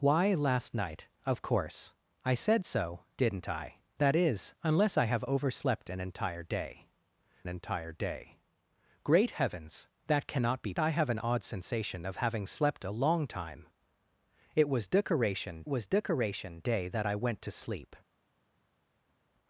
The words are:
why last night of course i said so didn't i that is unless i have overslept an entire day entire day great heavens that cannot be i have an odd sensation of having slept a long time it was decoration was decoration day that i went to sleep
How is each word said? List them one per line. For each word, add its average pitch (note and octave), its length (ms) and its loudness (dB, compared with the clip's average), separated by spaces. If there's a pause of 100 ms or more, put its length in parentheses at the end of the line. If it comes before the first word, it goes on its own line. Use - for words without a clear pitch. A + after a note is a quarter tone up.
why E3 320 4
last C#3 400 2
night F2+ 320 -4 (220)
of B2+ 160 0
course - 500 0 (320)
i B2+ 80 2
said G#3+ 320 2
so F2 380 -2 (140)
didn't G2+ 300 0
i D#2 340 -6 (180)
that C#3 160 4
is D#3 480 0
unless E3 340 2
i C3 80 4
have A2+ 200 0
overslept C3+ 680 0
an F#2 80 -4
entire F#2 420 -4
day E2 460 -6 (600)
entire F2 440 -6
day D#2+ 480 -6 (640)
great G3 260 6
heavens - 580 -4 (200)
that C#3+ 180 2
cannot B2 380 0
be F#2+ 160 -2
i D#3+ 100 2
have C#3+ 220 2
an A2 80 0
odd A#2 240 0
sensation F#2+ 640 -4
of G2 100 -6
having G#2+ 300 -2
slept - 360 0
a F#2 60 -4
long C#3 380 0
time D#2+ 420 -8 (840)
it D3+ 140 4
was B2+ 180 2
decoration G#2+ 800 2
was B2+ 180 -2
decoration A2 760 0
day G2+ 260 2
that G#2 160 -2
i G#2 100 2
went A2 280 0
to G#2 80 -4
sleep - 440 -6 (1500)